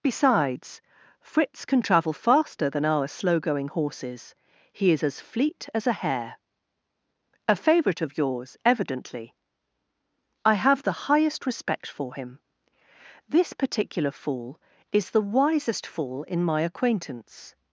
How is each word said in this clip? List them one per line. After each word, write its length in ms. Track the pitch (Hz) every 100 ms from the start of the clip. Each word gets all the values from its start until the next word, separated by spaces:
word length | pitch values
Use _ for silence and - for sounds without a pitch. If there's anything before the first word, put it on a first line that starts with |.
Besides, 760 | 277 - 269 208 139 127 - - _ _ _ _
Fritz 440 | - - - -
can 200 | - 262
travel 300 | - 175 160
faster 560 | 151 - 285 302 - 143
than 160 | 143
our 220 | 151 151 139
slow 320 | - 185 170
going 280 | 156 143 139
horses; 680 | 175 147 - 127 123 - _ _ _ _
he 160 | - 190
is 140 | 156
as 180 | 147 -
fleet 480 | - 226 302 - -
as 120 | 220 247
a 120 | 208
hare." 400 | 165 131 117 - _ _ _ _ _ _ _ _ _ _ -
"A 80 |
favourite 460 | 175 - 339 220 170
of 160 | 147 -
yours, 400 | 139 127 123 -
evidently." 680 | 240 247 - 131 - 120 113 _ _ _ _ _ _ _ _ _ _ _ 214
"I 80 |
have 300 | 208 233 277
the 280 | - 165 -
highest 320 | 302 311 -
respect 420 | - - - - -
for 280 | - 131
him. 260 | 139 123 131 _ _ _ _ _ _ - - _
This 260 | 302 359
particular 600 | - 269 - 185 - 143
fool 480 | - - 131 120 - _ _ _
is 180 | 208 -
the 160 | 220 202
wisest 580 | 233 285 320 - 196
fool 380 | - - 131 127 156
in 180 | 175 175
my 140 | 156
acquaintance." 960 | 170 - 247 214 - 120 - - - _ _